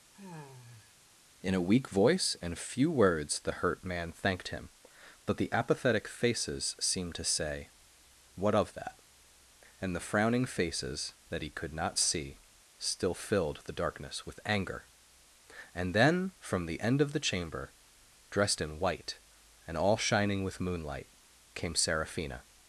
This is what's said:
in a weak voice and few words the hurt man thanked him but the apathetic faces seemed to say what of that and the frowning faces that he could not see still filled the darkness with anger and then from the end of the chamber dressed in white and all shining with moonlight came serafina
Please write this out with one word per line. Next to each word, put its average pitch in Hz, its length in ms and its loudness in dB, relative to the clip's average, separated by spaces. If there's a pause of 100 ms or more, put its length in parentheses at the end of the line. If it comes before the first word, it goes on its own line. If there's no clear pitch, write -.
(1400)
in 92 120 0
a 92 80 4
weak 107 260 4
voice 113 540 4
and 87 160 -4
few 143 320 0
words 92 500 4
the - 200 -4
hurt 90 240 0
man 87 280 -4
thanked - 360 -2
him 60 220 -8 (540)
but - 140 0
the - 140 0
apathetic 120 560 2
faces - 720 -2
seemed 87 340 -2
to 95 100 -8
say 73 460 -2 (640)
what 104 220 2
of 95 180 2
that - 260 -10 (800)
and 92 140 -2
the 87 120 -4
frowning 113 400 4
faces 82 680 -4 (160)
that 80 140 -4
he 76 60 -6
could 76 240 -8
not 85 260 -2
see 71 380 0 (420)
still - 340 0
filled 80 520 0
the - 60 -8
darkness 78 540 -6
with - 200 -12
anger 98 420 -2 (840)
and 90 200 -2
then 170 460 4
from 90 260 -2
the 80 140 -4
end 131 220 2
of 147 100 2
the 151 80 -2
chamber 80 520 -4 (600)
dressed 101 280 2
in 78 200 -4
white 85 400 -2 (480)
and 87 80 -6
all 98 220 4
shining 101 480 2
with 95 160 -4
moonlight 80 480 -4 (440)
came 85 220 -4
serafina 78 720 -2 (240)